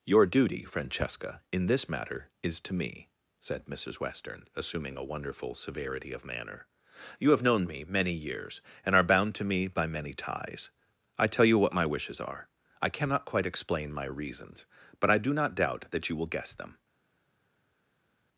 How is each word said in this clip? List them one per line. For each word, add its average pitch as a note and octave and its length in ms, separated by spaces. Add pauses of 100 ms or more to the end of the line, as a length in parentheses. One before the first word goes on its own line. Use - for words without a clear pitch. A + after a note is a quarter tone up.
"Your G2+ 220
duty, F#2 400
Francesca, - 840
in F2+ 160
this F2+ 200
matter B1 420 (120)
is E2 200
to - 120
me," D2 360 (300)
said C#2 280
Missus - 320
Western, - 560
assuming C#2 420
a C2+ 60
wonderful C#2 500
severity C2+ 580
of B1 140
manner. A1+ 400 (540)
"You C#3+ 100
have B2+ 140
known A2+ 240
me D2 200
many F#2 240
years B1+ 520 (200)
and G2 120
are F#2 80
bound G2 320
to - 80
me F#2+ 240
by E2+ 180
many D2+ 300
ties. - 560 (480)
I A2+ 80
tell A#2 180
you A2+ 140
what G2 160
my F2 100
wishes D2 340
are. C2+ 300 (320)
I - 80
cannot C#3 380
quite G2 180
explain D#2 480
my C#2+ 120
reasons, C#2 600 (340)
but - 120
I G#2+ 80
do B2 140
not D3 200
doubt D2 380
that D#2+ 180
you E2 60
will D#2 100
guess D#2+ 300
them." - 240 (1600)